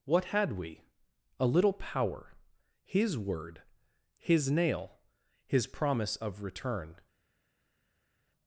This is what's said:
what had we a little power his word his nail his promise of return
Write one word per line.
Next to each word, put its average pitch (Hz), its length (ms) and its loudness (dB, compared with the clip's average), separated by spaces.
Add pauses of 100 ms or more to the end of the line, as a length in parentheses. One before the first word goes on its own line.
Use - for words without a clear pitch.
what 175 220 2
had 202 280 0
we 82 280 -6 (580)
a 135 60 4
little 180 280 6
power - 600 -4 (500)
his 196 360 0
word 82 420 -6 (560)
his 151 320 2
nail 135 500 0 (460)
his 127 220 2
promise 123 480 -2
of 104 260 -6
return 92 600 -6 (1500)